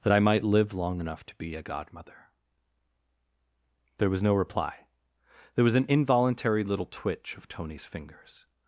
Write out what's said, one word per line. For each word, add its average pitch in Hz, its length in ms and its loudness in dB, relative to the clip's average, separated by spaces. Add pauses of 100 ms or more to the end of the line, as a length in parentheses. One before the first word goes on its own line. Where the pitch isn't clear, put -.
'That 101 100 4
I 104 100 6
might 107 240 4
live 104 300 2
long 90 260 -4
enough 80 260 -8
to - 100 -20
be 82 200 -10
a 80 60 -10
godmother.' 78 680 -12 (1700)
There 101 120 2
was 95 120 0
no 104 120 4
reply: 90 540 -4 (680)
there 123 100 2
was 117 100 4
an 131 120 2
involuntary 123 800 2
little 98 240 -2
twitch - 500 -8
of - 100 -20
Tony's 78 380 -10
fingers. - 640 -16 (200)